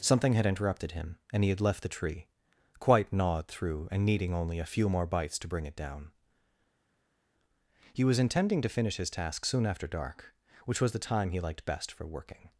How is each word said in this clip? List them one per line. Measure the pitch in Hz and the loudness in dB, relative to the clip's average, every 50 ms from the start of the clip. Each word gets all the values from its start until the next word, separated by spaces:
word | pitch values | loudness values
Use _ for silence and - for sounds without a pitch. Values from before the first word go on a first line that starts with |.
| - | 4
Something | - 131 120 - 131 120 | 4 4 6 6 4 4
had | 110 107 | 6 4
interrupted | 101 95 - 104 101 95 - - 78 85 | 4 2 2 0 0 0 -2 -6 -8 -6
him | 85 80 80 82 _ _ - | -6 -8 -8 -10 _ _ -2
and | - 104 101 | 2 4 4
he | 98 | 4
had | 95 95 | 4 4
left | 104 104 95 - - | 2 2 2 0 -6
the | 82 | -8
tree | - - - 78 78 82 - _ _ _ _ _ _ _ _ _ _ - | -6 -4 -4 -4 -4 -6 -14 _ _ _ _ _ _ _ _ _ _ -2
quite | - - 123 110 101 - - | 4 4 4 4 4 2 0
gnawed | 95 92 90 82 80 78 | 2 2 2 2 0 -4
through | - - - 92 85 78 76 80 - | -6 -8 -4 -4 -2 -2 -4 -6 -4
and | 92 98 101 | -2 2 2
needing | 104 107 104 98 87 87 | 2 2 2 0 -2 0
only | 85 85 82 82 | -2 -2 -2 -2
a | 85 82 | -4 -6
few | - - 113 107 101 | -4 -2 0 2 2
more | 92 90 87 | 2 0 0
bites | 85 92 87 80 71 - | 0 0 -2 -2 -2 -6
to | - - | -8 -6
bring | 82 87 85 78 | -4 -4 -4 -6
it | 73 - | -6 -8
down. | - 78 71 69 71 73 76 _ _ _ _ _ _ _ _ _ _ _ _ _ _ _ _ _ _ _ _ _ _ _ _ _ _ _ _ _ _ _ _ _ _ - - _ | -8 -8 -8 -8 -10 -12 -16 _ _ _ _ _ _ _ _ _ _ _ _ _ _ _ _ _ _ _ _ _ _ _ _ _ _ _ _ _ _ _ _ _ _ -20 -10 _
He | - 127 | 2 2
was | 131 123 123 | 4 4 4
intending | 127 120 - 175 190 202 220 160 | 4 4 4 2 2 2 2 0
to | 113 107 | 0 0
finish | - 120 113 104 - - | 0 0 0 0 0 -4
his | 90 - | -6 -6
task | - - 85 80 76 - - | -4 -4 -4 -4 -6 -6 -4
soon | - - 127 113 | -2 0 2 2
after | 104 92 - - | 0 -2 -4 -6
dark | 78 - 82 71 64 - - - - _ _ _ _ - - - | -6 -4 -6 -6 -6 -10 -14 -20 -20 _ _ _ _ -20 -14 -6
which | - 120 - | -4 0 0
was | 131 120 | 0 0
the | - 110 - - | 0 -4 -4 -2
time | 117 107 98 92 | 0 0 0 0
he | 90 90 | -2 -2
liked | 85 82 78 - _ | -4 -4 -8 -6 _
best | - 76 - - - | -6 -6 -6 -8 -12
for | - - 82 80 | -12 -12 -12 -10
working. | 80 71 - - - - - 85 _ | -10 -12 -12 -14 -20 -20 -20 -20 _